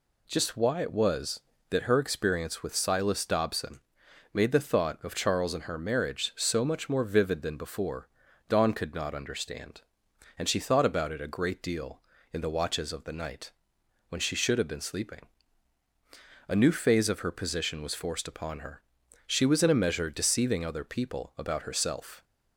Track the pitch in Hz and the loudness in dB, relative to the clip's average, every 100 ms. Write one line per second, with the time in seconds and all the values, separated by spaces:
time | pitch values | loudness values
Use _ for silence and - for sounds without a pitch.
0 | _ _ _ - - - 117 160 156 101 | _ _ _ -2 -2 2 0 2 -2 2
1 | 107 76 71 - _ _ _ 95 - 127 | 4 2 -4 -8 _ _ _ -2 4 2
2 | 139 - 101 87 82 - 78 - - 95 | 2 0 2 2 -2 -6 -4 -2 0 2
3 | 101 95 - 85 80 - - 71 _ _ | 2 0 0 0 0 -4 -8 -14 _ _
4 | _ - _ 101 113 143 143 107 80 73 | _ -20 _ 2 4 4 4 2 2 -4
5 | 87 - 104 92 90 85 82 82 90 123 | -8 -2 2 2 0 -2 -6 -6 -2 0
6 | 82 69 - - - 113 131 160 - 135 | -2 -4 -8 -2 0 2 0 -2 -2 -2
7 | 113 104 95 85 78 76 80 - 92 67 | 4 4 6 0 -2 -6 -8 -4 -4 -4
8 | - _ _ _ _ 107 110 104 82 80 | -12 _ _ _ _ 4 4 2 -4 -4
9 | 73 73 69 69 - - - - _ _ | -4 -6 -8 -8 -8 -10 -12 -18 _ _
10 | _ _ - - 98 104 - 135 131 87 | _ _ -20 -4 0 0 4 4 4 2
11 | 78 78 73 82 90 95 - 82 65 - | -2 -6 -8 -2 -2 -2 -4 -4 -6 -12
12 | _ _ _ 82 80 80 87 - 76 78 | _ _ _ -4 -2 0 0 -2 -4 -8
13 | - 80 80 65 - _ _ _ _ _ | -10 -8 -8 -10 -16 _ _ _ _ _
14 | _ 87 - 95 - 120 82 73 - 92 | _ -4 -4 0 2 2 0 -4 -6 -6
15 | 110 90 - _ _ _ _ _ _ _ | -8 -12 -20 _ _ _ _ _ _ _
16 | _ - - - - 98 131 - - 113 | _ -20 -20 -20 -2 4 6 6 4 4
17 | 107 92 87 - 87 78 - 80 73 - | 4 -2 -4 -4 -4 -2 -4 -6 -8 -6
18 | 85 82 - - 80 76 73 76 _ _ | -6 -6 -8 -8 -8 -8 -10 -16 _ _
19 | _ - - - 131 151 165 139 87 85 | _ -20 -4 2 4 6 6 6 4 2
20 | 80 76 - - 127 95 82 78 71 - | -4 0 0 2 2 0 -2 -6 -6 -6
21 | 123 67 - - 78 76 - - 87 71 | -4 -6 -8 -8 -4 -4 -4 -2 -2 -4
22 | - - _ _ _ | -10 -20 _ _ _